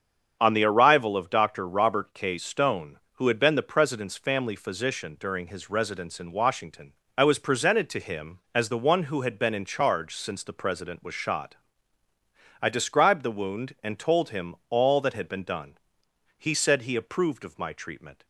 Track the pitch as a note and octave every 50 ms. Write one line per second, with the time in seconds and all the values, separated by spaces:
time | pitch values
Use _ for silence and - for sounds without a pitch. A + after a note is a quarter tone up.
0 | _ _ _ _ _ _ _ _ A2+ A2 G#2+ G#2+ G#2+ G#2+ G#2 A2+ B2 D3 D#3 C#3+
1 | A#2 G#2+ G2+ G2 F2 F#2 - A2 G#2+ G#2 - - F#2+ F2+ F2 G2+ G#2+ A2+ G2+ G#2
2 | G2 _ _ - G#2 F#2+ F2+ E2+ - - - - C#3+ C#3 A2 F2+ D#2 D2 C#2+ _
3 | _ _ _ _ C3 B2 A2+ G#2+ C3+ D3+ D#3 B2+ - - - D#3+ D#3 - B2+ G#2+
4 | G#2 F#2 - - _ C#3 C3+ C3+ B2+ A2+ G2+ - - A2 F#2 F2+ A#2+ C3 B2+ -
5 | - E2 D2+ _ - G2 F#2+ F2+ F2 E2+ G#2 F#2 - - G2 G#2+ A2 G2+ G2+ F2+
6 | F2 E2+ - - F2 E2+ E2+ G2+ A2+ C3 B2+ - - D#2+ - - D2 C#2+ _ _
7 | _ _ _ - C#3 D3+ C#3+ - - - C3+ A#2 C3+ F3 A3 A3+ E3 - - A2
8 | - - F2 D#2 D2+ D#2+ F2+ - _ _ _ A#2+ A#2 A2 B2 A#2 A#2+ D3 E3+ F#3+
9 | E3+ C3 D#3 C#3+ B2+ B2 G#2+ G2+ B2 A2+ A2 G2+ G2 - - - D3 B2+ F#2+ E2
10 | E2 D#2 - - - - G2+ F#2 - - G2+ - - G2 F2+ - F2+ F#2 F2 D#2+
11 | - F2 - - - - F#2 D#2+ C#2 - - _ _ _ _ _ _ _ _ _
12 | _ _ _ _ _ _ _ _ _ _ _ _ - A#2 G#2+ A#2+ - - - D3
13 | D#3 G3 G3+ D#3 B2+ A#2+ A2 G2+ G2+ F#2+ G2 G#2+ B2+ B2+ - _ - G#2+ G#2+ -
14 | - - E3 E3+ D#3 - A2 F#2+ F2 E2+ E2 _ _ _ A#2+ A#2+ B2+ C3+ C#3+ C#3+
15 | C3 C3 - G#2+ F2+ - G2 F#2+ F#2 - F#2 D#2+ D2 C#2+ D2 _ _ _ _ _
16 | _ _ _ _ _ _ _ _ - D#3 D3+ - - D#3+ C#3+ C3+ A#2 C3+ B2+ A2+
17 | A2+ _ - F#3 F3+ E3 C3+ - - F2+ _ - F2 D#2+ D#2 - - - D2+ -
18 | - C#2+ C#2 _ _